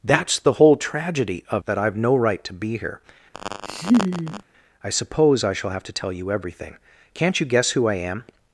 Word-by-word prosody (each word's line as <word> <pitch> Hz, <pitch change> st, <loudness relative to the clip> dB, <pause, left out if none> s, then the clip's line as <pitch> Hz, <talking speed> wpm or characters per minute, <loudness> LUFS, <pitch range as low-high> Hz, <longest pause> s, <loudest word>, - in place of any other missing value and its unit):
"That's -, -, +3 dB
the -, -, +3 dB
whole 150 Hz, -1 st, +8 dB
tragedy 150 Hz, -, -4 dB
of -, -, -2 dB
"that 105 Hz, -1 st, -2 dB
I've 105 Hz, 0 st, -1 dB
no 120 Hz, +4 st, +2 dB
right 115 Hz, -7 st, +1 dB
to -, -, -9 dB
be 110 Hz, +5 st, -6 dB
here. 105 Hz, -, -9 dB, 1.8 s
I -, -, -7 dB
suppose 145 Hz, -6 st, +2 dB
I 100 Hz, -2 st, 0 dB
shall 100 Hz, -, -5 dB
have 95 Hz, 0 st, -7 dB
to -, -, -14 dB
tell 95 Hz, -, -5 dB
you 90 Hz, +2 st, -7 dB
everything. 90 Hz, -4 st, -8 dB, 0.4 s
Can't 180 Hz, +3 st, +1 dB
you 165 Hz, -, -1 dB
guess 125 Hz, -2 st, +3 dB
who 125 Hz, -4 st, +1 dB
I 105 Hz, -, +1 dB
am?" 90 Hz, -1 st, -6 dB
110 Hz, 190 wpm, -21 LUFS, 95-135 Hz, 1.8 s, whole